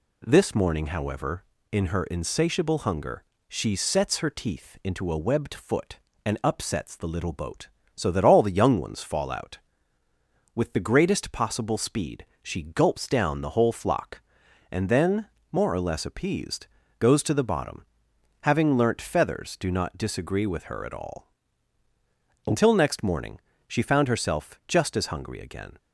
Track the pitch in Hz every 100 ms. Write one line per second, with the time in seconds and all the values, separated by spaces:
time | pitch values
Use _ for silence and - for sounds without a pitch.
0 | _ _ 110 151 190 110 90 78 78 87
1 | 69 67 67 87 _ _ _ 107 92 95
2 | - 87 82 - 165 - 160 160 110 78
3 | 65 60 _ _ _ - 113 98 - 190
4 | 196 - 156 - 113 78 - - 95 90
5 | 90 78 85 147 139 - - 101 - -
6 | _ _ 107 104 147 - - 87 - -
7 | 85 82 85 73 65 - - _ _ -
8 | 104 90 107 185 107 90 127 107 55 53
9 | - 78 67 62 50 - _ _ _ _
10 | _ _ _ _ _ - 117 - 90 131
11 | 170 202 - - 113 - 110 110 - 120
12 | 76 53 - _ - 98 78 - 160 -
13 | - 131 87 71 71 113 117 - 98 73
14 | - - _ _ _ _ _ 92 95 120
15 | 175 208 214 _ _ 160 196 90 90 80
16 | - - 196 104 - - - _ _ _
17 | 113 147 - 143 123 78 62 50 _ _
18 | _ _ _ _ 147 147 156 127 117 -
19 | - 175 139 - - - 92 92 90 -
20 | 107 - 87 98 104 82 - 52 52 -
21 | 50 - _ _ _ _ _ _ _ _
22 | _ _ _ _ - 107 220 214 151 -
23 | 104 80 55 - _ _ _ - 113 143
24 | 135 117 - 78 - - - 175 151 113
25 | - 73 64 55 50 - 50 - _